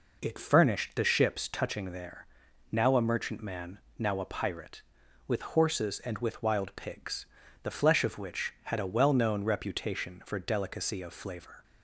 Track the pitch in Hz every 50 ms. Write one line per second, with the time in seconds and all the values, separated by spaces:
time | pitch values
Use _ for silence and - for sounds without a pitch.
0 | _ _ _ - - 120 - - - - - 160 165 123 104 - - - - 117
1 | 107 - - - 135 101 - - - - - - 127 - - 110 95 92 87 90
2 | 87 87 - - - - - - - - _ - - - - 110 113 127 135 123
3 | 117 113 117 113 - - 107 - 107 101 92 90 87 87 95 - _ - - -
4 | 117 104 98 95 92 - - - - 101 87 82 80 - - - - _ _ _
5 | - - - - - - 127 - - - - 160 160 156 - - 113 104 - -
6 | - 120 110 - 120 113 - - - 110 110 101 98 - - - - 101 85 -
7 | - - - - - _ - - - - - - - 110 - - - 151 160 -
8 | - 110 - - 101 90 - - - - - _ _ - 123 107 98 95 95 113
9 | 135 147 143 127 117 110 107 101 101 110 104 - - 101 87 - - 107 95 -
10 | - 98 90 90 - - 107 98 87 - 113 104 98 90 - 104 - - 107 95
11 | 90 85 - - - 98 90 87 - - - - _ - - -